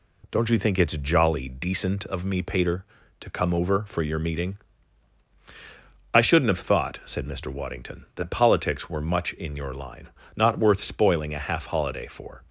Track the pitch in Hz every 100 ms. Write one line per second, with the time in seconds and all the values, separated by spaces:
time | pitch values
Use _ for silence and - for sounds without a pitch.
0 | _ _ - 110 117 113 107 95 85 76
1 | 71 82 82 78 65 64 90 92 95 98
2 | - 90 95 95 87 95 87 90 - _
3 | _ _ - - 87 87 90 98 104 -
4 | 78 78 82 80 90 101 _ _ _ _
5 | _ _ _ _ - - - - - _
6 | _ 117 120 165 123 92 - 98 67 -
7 | - - 67 67 67 67 67 64 60 -
8 | - - - - 120 92 - 82 - 80
9 | 78 87 - - 78 71 69 67 65 57
10 | - _ - - 113 104 110 95 - -
11 | 104 85 76 73 71 80 - 80 71 67
12 | 60 - - - -